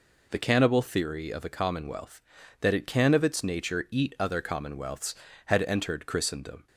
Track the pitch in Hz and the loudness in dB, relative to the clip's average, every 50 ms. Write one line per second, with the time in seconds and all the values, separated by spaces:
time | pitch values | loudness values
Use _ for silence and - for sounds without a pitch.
0 | _ _ _ _ _ _ - 98 - - 120 123 131 120 123 123 127 - - 98 | _ _ _ _ _ _ -6 -4 2 4 6 6 6 6 4 2 0 2 -2 -2
1 | 85 76 78 78 80 80 53 - - 85 - - 95 92 90 82 76 69 - - | -2 0 -4 -6 -6 -6 -8 -6 -8 -8 -4 -2 -2 -2 -2 -4 -6 -8 -8 -10
2 | - - - - _ _ _ - - - _ _ - 101 101 98 - - - 127 | -10 -14 -20 -20 _ _ _ -20 -20 -20 _ _ 2 2 2 2 -2 0 2 4
3 | 123 139 151 151 151 156 - - - 95 87 85 - - 90 87 - _ 117 131 | 6 6 6 6 4 2 -2 -2 -4 -2 -4 -2 -4 -2 -2 -4 -4 _ -2 -2
4 | 139 - - - 98 92 90 85 - - - 76 73 71 71 69 67 65 67 - | -2 -2 -2 -4 -2 -2 -2 -4 -4 -4 -6 -4 -4 -8 -8 -8 -8 -8 -8 -6
5 | - - - - - - - - _ - 104 98 95 - 101 101 95 - 82 73 | -8 -10 -10 -10 -18 -20 -20 -20 _ 2 2 2 4 2 0 0 0 -2 -4 -6
6 | - - - 87 78 - - 69 67 - 57 - _ _ _ | -6 -4 -4 -2 -2 -2 -6 -6 -10 -12 -16 -16 _ _ _